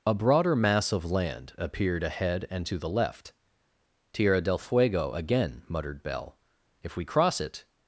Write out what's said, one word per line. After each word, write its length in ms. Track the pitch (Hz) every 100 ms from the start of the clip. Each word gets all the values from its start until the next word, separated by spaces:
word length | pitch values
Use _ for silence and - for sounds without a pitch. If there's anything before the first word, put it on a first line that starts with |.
A 100 | -
broader 400 | 104 110 151 175
mass 360 | 139 107 104 -
of 200 | 98 82
land 420 | 92 85 60 64 -
appeared 460 | 85 - 95 87
ahead 440 | 80 - 92 90 -
and 160 | 92
to 140 | 85 90
the 100 | 80
left. 440 | 104 90 - - _ _ _ _ _ _ _ _
"Tierra 260 | - 101 95
del 180 | 87 90
Fuego 540 | - 123 123 92 73
again," 520 | 73 78 127 87 64 -
muttered 340 | 82 73 71
Bell. 360 | 73 65 - _ _ _ _ _
"If 120 | 82
we 80 | -
cross 380 | 85 151 175 -
it...." 240 | 73 - - _